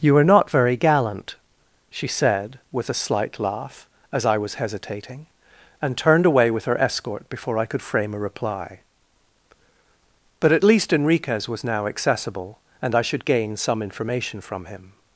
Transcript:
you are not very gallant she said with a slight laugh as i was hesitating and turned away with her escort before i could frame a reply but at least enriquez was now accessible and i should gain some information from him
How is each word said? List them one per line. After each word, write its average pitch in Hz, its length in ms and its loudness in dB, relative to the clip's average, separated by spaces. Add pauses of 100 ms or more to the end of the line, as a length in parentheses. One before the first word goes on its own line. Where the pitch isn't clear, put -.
you 147 140 6
are 147 60 6
not 190 260 6
very 123 260 4
gallant 123 600 0 (560)
she - 160 -8
said 117 500 0 (140)
with 120 180 -4
a 117 40 -4
slight - 460 -4
laugh 107 480 -6 (240)
as 127 140 -2
i 107 140 2
was 104 160 -6
hesitating 110 720 -10 (520)
and 131 160 -4
turned 160 300 4
away 131 240 6
with 113 160 -2
her 123 160 -2
escort - 480 -4
before 120 300 -4
i 113 60 0
could 117 180 -6
frame 104 320 -2
a 104 40 -8
reply 98 600 -8 (1600)
but 156 120 4
at 160 120 4
least 208 280 4
enriquez 147 560 0
was 117 160 -6
now 110 220 -2
accessible 104 720 -4 (240)
and 127 140 -2
i 120 80 4
should 131 220 -6
gain 113 300 0
some 110 280 -4
information 113 580 -6
from 92 240 -10
him 95 280 -18 (220)